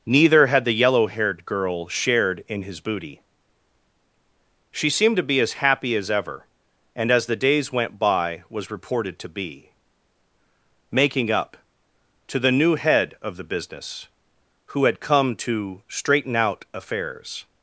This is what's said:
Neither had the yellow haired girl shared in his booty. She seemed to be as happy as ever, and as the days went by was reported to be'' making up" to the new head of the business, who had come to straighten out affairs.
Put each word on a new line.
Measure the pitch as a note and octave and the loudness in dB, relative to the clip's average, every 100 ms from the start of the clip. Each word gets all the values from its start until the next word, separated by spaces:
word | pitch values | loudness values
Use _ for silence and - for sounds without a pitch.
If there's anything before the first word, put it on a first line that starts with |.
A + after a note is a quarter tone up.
Neither | - C#3 D#3+ D#3 C3+ | 2 4 8 8 6
had | C#3 | 4
the | A#2+ | 2
yellow | A2 B2 B2+ G#2 | 2 4 4 2
haired | G2+ G#2 F2 | 0 -2 -2
girl | - G2+ F#2+ F2 E2+ | -6 -4 -2 -4 -6
shared | - B2+ A#2+ G2 F2+ - | -4 0 2 2 -2 -8
in | G#2 | -8
his | F#2+ E2 | -8 -10
booty. | A2 G#2 D#2 C#2 _ _ _ _ _ _ _ _ _ _ _ _ _ _ _ | -6 -6 -8 -18 _ _ _ _ _ _ _ _ _ _ _ _ _ _ _
She | - D3+ | -6 -4
seemed | - A3 G3+ | 2 2 2
to | |
be | C#3 C3+ | 0 0
as | A2+ | 0
happy | - C#3 C3+ B2+ | 0 0 2 0
as | A2 F#2+ | -2 0
ever, | G#2 E2 C2+ _ _ _ _ _ | -2 -4 -14 _ _ _ _ _
and | - A#2 | -6 2
as | B2 A#2 | 2 2
the | |
days | A2 C3+ D3 C3+ | 0 2 2 0
went | B2 A2+ G2+ | -4 -4 0
by | G#2 F#2 E2+ E2+ - | 2 2 0 -6 -10
was | A2 F#2+ | -10 -8
reported | G2+ - B2 G2+ F2 | -12 -4 -4 -4 -8
to | F2+ | -12
be'' | F2+ F2+ C#2 _ _ _ _ _ _ _ _ _ _ _ _ _ | -8 -10 -12 _ _ _ _ _ _ _ _ _ _ _ _ _
making | B2 C#3+ C3+ A2 | 0 2 0 0
up" | G#2 - - _ _ _ _ _ _ - | -2 -2 -14 _ _ _ _ _ _ -8
to | C3+ | -2
the | B2+ | 2
new | C3 E3 | 2 2
head | D#3+ D#3 C3 F2+ - | 2 2 2 0 -6
of | G#2+ F2+ | -10 -10
the | |
business, | E2 F2+ - C#2+ - - - _ _ _ _ _ _ | -6 -6 -6 -14 -14 -14 -18 _ _ _ _ _ _
who | C#3+ | 0
had | C3 - | 2 0
come | - C#3+ C3+ | 2 2 2
to | A2 - A2+ G2 F#2 _ | -2 -4 -4 -4 -10 _
straighten | - - C#3+ C3 | -8 0 0 0
out | A#2 A2 F#2 - | -2 -2 -4 -12
affairs. | G2 - G#2+ E2 C2+ - - - _ | -14 -6 -6 -6 -10 -14 -16 -16 _